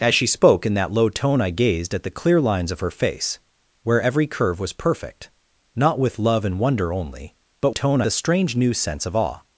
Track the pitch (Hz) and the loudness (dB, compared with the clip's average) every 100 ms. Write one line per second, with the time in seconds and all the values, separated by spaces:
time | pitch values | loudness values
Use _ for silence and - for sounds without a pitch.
0 | 120 - 127 - 175 95 113 101 87 107 | 2 0 0 4 6 6 2 0 0 2
1 | 113 - 139 139 95 87 120 85 85 95 | 0 0 0 0 0 0 0 0 -4 -6
2 | 95 - 170 175 123 95 87 90 90 - | -6 -4 2 2 2 0 -2 -4 -6 -2
3 | 113 - - - _ _ _ _ 113 117 | -4 -2 -8 -8 _ _ _ _ 0 2
4 | 117 143 151 - 110 87 92 - 165 - | 2 0 -2 0 -2 0 -6 -4 -2 -2
5 | 65 _ - _ _ _ _ 117 147 131 | -8 _ -20 _ _ _ _ 0 0 2
6 | 127 - 110 113 101 92 127 123 85 92 | -2 0 0 2 0 0 0 0 -2 -4
7 | 78 - - _ _ _ 139 113 139 139 | -6 -10 -18 _ _ _ -2 0 0 2
8 | 107 - - 180 175 120 123 113 - 76 | 0 -2 0 0 0 2 0 0 -4 -4
9 | - 104 87 71 _ | -4 -2 -2 -6 _